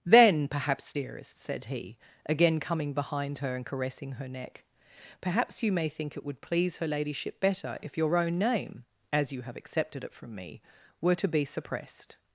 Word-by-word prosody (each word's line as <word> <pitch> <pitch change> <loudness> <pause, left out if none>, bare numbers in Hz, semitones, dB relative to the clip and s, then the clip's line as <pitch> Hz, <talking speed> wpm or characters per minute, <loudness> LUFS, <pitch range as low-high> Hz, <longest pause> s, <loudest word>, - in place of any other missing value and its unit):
"Then, 190 -8 +10
perhaps, 140 -1 -1
dearest," 140 -3 -6
said - - -5
he, - - -7 0.3
again 160 +1 +5
coming 150 -3 -2
behind 145 0 -2
her 130 -3 -2
and 125 -1 -6
caressing 135 0 -4
her 135 +1 -8
neck, 130 0 -10 0.6
"perhaps 215 +6 0
you 215 - +4
may 165 -4 +1
think 150 -1 -7
it - - -8
would 145 -3 -7
please 175 +1 +1
her 165 - -2
ladyship 150 -1 -3
better 195 0 +1
if 150 +1 -11
your 160 +2 +3
own 170 0 +2
name, 205 - 0 0.3
as 145 -1 +2
you 130 -2 -5
have 120 0 -10
accepted - - -3
it - - -9
from 115 - -13
me, 90 -3 -11 0.4
were 180 +2 +4
to 195 - +1
be 155 -4 +2
suppressed? 135 - -7
150 Hz, 185 wpm, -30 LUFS, 140-175 Hz, 0.6 s, Then